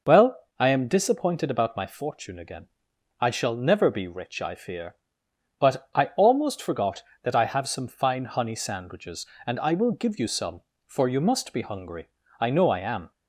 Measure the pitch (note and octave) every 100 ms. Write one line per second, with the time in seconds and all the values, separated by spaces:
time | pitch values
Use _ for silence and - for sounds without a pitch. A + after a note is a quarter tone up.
0 | - E3+ B3+ - _ _ C3 C3+ B2 F#3+
1 | - D3+ F3+ E3+ C#3+ A#2+ A2+ G#2 F#2+ -
2 | D3 - - F2+ E2 E2+ - _ _ _
3 | _ _ B2 - B2+ A#2 C3 G#3+ E3+ G#2+
4 | F#2 F2 E2+ - E2 F#2 - F2 E2+ _
5 | _ _ _ _ _ _ C#3 C3 _ -
6 | C#3+ - G#3 C4+ D4 - - C#3+ G2+ -
7 | _ _ B2 B2 A2 C#3 C3 - B2 -
8 | C3 C3 B2 C3+ A#2 A2+ - G2 F2+ F#2
9 | - E2 - - - B2 D3+ F3 A#3+ -
10 | A#3+ G#3 A2 - F#2 F2 _ _ _ -
11 | B2+ C3 F3 B3+ - B2 - G2 F2+ E2+
12 | - _ _ _ A#2 C#3+ F3 F#2 G2 A2
13 | E2+ _